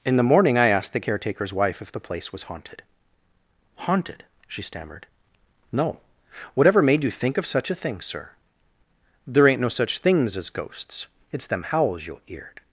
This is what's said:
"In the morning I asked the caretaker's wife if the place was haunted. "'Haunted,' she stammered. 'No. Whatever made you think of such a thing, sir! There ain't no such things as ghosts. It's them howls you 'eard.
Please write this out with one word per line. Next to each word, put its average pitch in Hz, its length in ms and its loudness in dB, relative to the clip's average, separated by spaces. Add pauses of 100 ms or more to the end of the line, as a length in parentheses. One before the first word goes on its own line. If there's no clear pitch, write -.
"In 131 100 2
the 123 80 4
morning 139 340 4
I 120 100 6
asked 101 260 2
the 127 60 -2
caretaker's 101 540 -4
wife 98 280 0
if 101 100 -16
the - 80 -10
place - 320 -10
was 95 120 -12
haunted. - 380 -14 (920)
"'Haunted,' - 480 -2 (240)
she - 140 -12
stammered. 82 460 -12 (680)
'No. 139 260 -2 (560)
Whatever 185 260 6
made 147 220 4
you 123 80 0
think 127 260 -2
of 185 80 -2
such - 240 -2
a 185 60 -2
thing, 107 260 -8
sir! - 300 -8 (960)
There 139 200 6
ain't 131 140 4
no 123 80 0
such - 300 -2
things 139 380 2
as 90 120 -6
ghosts. - 580 -10 (240)
It's - 160 -4
them 92 160 -4
howls 92 440 -2
you 73 200 -14
'eard. - 340 -16 (120)